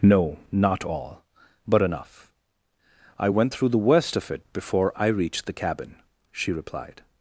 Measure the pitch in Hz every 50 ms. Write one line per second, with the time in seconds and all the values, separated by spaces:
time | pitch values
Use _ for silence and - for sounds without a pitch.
0 | - 101 101 95 87 78 76 - - _ - 98 101 98 92 - - 85 80 73
1 | 127 - 90 - _ _ _ _ _ _ _ _ _ 110 110 107 98 90 82 67
2 | 65 - - - - _ _ _ _ _ _ _ _ _ _ _ _ _ _ _
3 | _ - _ - - 104 101 107 113 131 - - 131 127 120 110 104 117 151 170
4 | 160 - - 104 - - 71 - _ _ _ 98 - - - 95 95 95 - -
5 | 107 110 110 98 87 80 - - - - 90 - - 87 76 - 65 - - _
6 | _ _ _ _ _ _ _ - - - 87 80 76 - - 71 64 - - -
7 | _ _ _ _